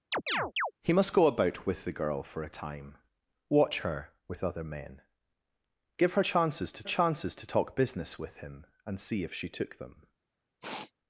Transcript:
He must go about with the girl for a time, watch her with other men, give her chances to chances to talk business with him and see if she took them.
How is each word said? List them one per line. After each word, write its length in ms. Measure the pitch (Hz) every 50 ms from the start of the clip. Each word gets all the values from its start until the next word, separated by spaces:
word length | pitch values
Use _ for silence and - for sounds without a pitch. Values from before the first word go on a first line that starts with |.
| _ _ 494 - - 587 605 - 466 - _ - - 640 _ _ _
He 100 | - 165
must 200 | 185 196 - -
go 140 | 208 170
about 400 | 147 117 110 98 90 - - -
with 180 | 98 90 - -
the 80 | 90 80
girl 300 | - 78 76 73 69 69
for 180 | - - 80
a 80 | 78 78
time, 480 | - - - 76 73 71 71 71 71 _ _ _ _ _ _ _ _ _ _ _
watch 320 | 147 147 147 147 - -
her 320 | - 92 78 71 73 - _ _ _
with 160 | - 87 - 95
other 200 | 87 85 85 82
men, 400 | 78 76 73 67 67 67 71 _ _ _ _ _ _ _ _ _ _ _ _ _ _ _ _ _ _ _ -
give 160 | 175 180 -
her 80 | 202
chances 520 | 190 - - 180 165 160 143 - 95 -
to 120 | - - -
chances 520 | - - - 170 165 156 - - 87 -
to 120 | - -
talk 320 | - - 110 - - -
business 420 | - 135 - - 92 82 - - -
with 180 | 80 76 -
him 280 | - 71 71 71 69 - _ _ _ _
and 140 | 107 98 92
see 240 | - - 120 101 87
if 100 | 80 -
she 140 | - -
took 280 | 90 - - - - -
them. 320 | - - 64 - - _ _ _ _ _ _ _ _ _ _ _ _ - - - - - - _ _ _